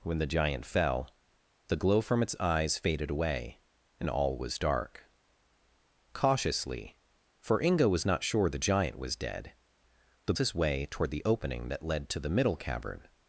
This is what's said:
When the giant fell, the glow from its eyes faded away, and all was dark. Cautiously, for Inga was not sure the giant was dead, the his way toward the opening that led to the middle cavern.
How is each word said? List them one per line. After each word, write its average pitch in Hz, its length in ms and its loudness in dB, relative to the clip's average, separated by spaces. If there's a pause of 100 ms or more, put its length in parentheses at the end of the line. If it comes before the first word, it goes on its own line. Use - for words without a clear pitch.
When 82 140 0
the 78 100 0
giant 73 380 0
fell, 67 440 0 (580)
the - 80 2
glow 95 260 4
from 120 200 2
its - 180 -2
eyes 80 380 2
faded 76 320 0
away, 73 500 -2 (400)
and 82 100 -2
all 67 280 0
was 62 220 -6
dark. 67 460 -2 (1080)
Cautiously, - 840 0 (420)
for - 220 0
Inga 160 260 4
was 90 180 2
not 95 180 2
sure 101 260 2
the 67 100 -4
giant 95 380 0
was 64 180 -6
dead, - 380 -8 (720)
the 101 120 2
his - 180 -2
way 71 340 2
toward 78 220 -2
the - 140 -4
opening 67 440 0
that 67 160 -6
led 78 240 -2
to - 100 -4
the 73 100 -4
middle 104 260 2
cavern. 55 520 -8 (220)